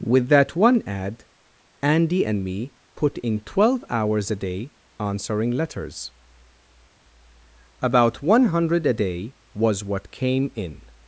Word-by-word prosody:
"With 125 +2 +3
that 145 +1 +5
one 230 +6 +5
ad 100 +3 -7 0.6
Andy 165 +5 +3
and 105 -2 -2
me 100 +8 -6 0.2
put 145 -2 -1
in 110 -3 -2
twelve 220 - +2
hours 105 -2 -1
a - - 0
day 95 +7 -6 0.3
answering 105 +2 -2
letters. 130 - -5 1.7
"About 120 -1 +3
one 225 - +5
hundred 170 -2 +1
a 130 - +4
day 100 +2 -4 0.2
was 105 -2 0
what 100 0 -6
came 130 +1 -1
in. 85 -9 -8
115 Hz, 130 wpm, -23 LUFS, 105-150 Hz, 1.7 s, that